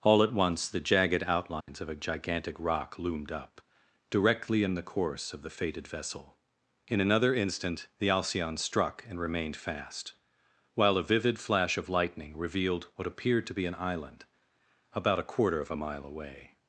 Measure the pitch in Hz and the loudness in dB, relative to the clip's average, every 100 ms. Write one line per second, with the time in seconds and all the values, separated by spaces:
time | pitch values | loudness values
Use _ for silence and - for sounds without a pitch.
0 | 107 107 107 104 92 85 - 90 76 95 | 8 6 6 4 2 2 -4 -4 4 4
1 | 90 87 90 87 - 80 - 71 80 76 | 4 2 2 0 0 -8 -8 -10 -8 -6
2 | 90 80 90 85 82 78 82 78 71 - | -6 -4 -2 -4 -4 -4 -2 -2 -2 -4
3 | 87 80 73 78 67 - _ _ _ _ | -4 -4 -6 -8 -10 -20 _ _ _ _
4 | _ 104 104 113 - 110 98 90 85 104 | _ 4 4 4 2 2 2 0 -4 -2
5 | 85 71 - 73 76 - 85 78 71 80 | -2 -4 -10 -10 -12 -4 -4 -4 -10 -10
6 | 73 - - _ _ _ _ _ - 104 | -8 -10 -14 _ _ _ _ _ -2 2
7 | 98 110 123 127 98 - 90 82 - _ | 4 4 4 2 0 -2 -4 -6 -10 _
8 | 98 95 92 92 82 80 - 107 80 - | 2 2 2 -2 -2 -4 -2 0 0 -4
9 | - 87 85 85 80 76 - 76 73 - | -10 -4 -2 -2 -4 -6 -8 -8 -10 -12
10 | - - _ _ _ _ _ - 101 95 | -14 -16 _ _ _ _ _ 2 4 4
11 | 85 110 120 110 - 101 90 - 90 90 | 4 4 4 0 2 2 4 0 0 0
12 | 87 - 76 78 87 95 92 87 - - | 0 -4 -12 -6 -2 0 0 0 -4 -8
13 | 90 - 123 117 - 98 90 87 90 87 | -8 -2 2 2 0 -4 -4 -2 -4 -4
14 | 71 - - _ _ _ _ _ _ 95 | -6 -16 -20 _ _ _ _ _ _ -2
15 | 104 92 - - 104 80 73 76 76 71 | 0 0 0 2 2 2 -2 -4 -6 -8
16 | 69 76 73 67 67 _ | -10 -10 -12 -14 -20 _